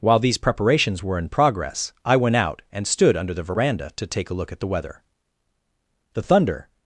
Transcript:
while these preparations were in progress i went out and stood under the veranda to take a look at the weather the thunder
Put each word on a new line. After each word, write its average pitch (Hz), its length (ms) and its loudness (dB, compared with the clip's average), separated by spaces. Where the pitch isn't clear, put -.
while 113 160 4
these 120 220 2
preparations 110 640 0
were 95 160 -4
in 82 100 -6
progress 98 640 -2
i 127 140 4
went 120 180 2
out 92 360 -2
and 101 160 -8
stood 147 280 4
under 87 200 -4
the 87 80 -6
veranda 95 540 -4
to 101 100 -8
take 92 240 -6
a 90 40 -4
look 90 160 -6
at - 80 -14
the 98 80 -6
weather 87 360 -6
the 107 100 -4
thunder 135 460 2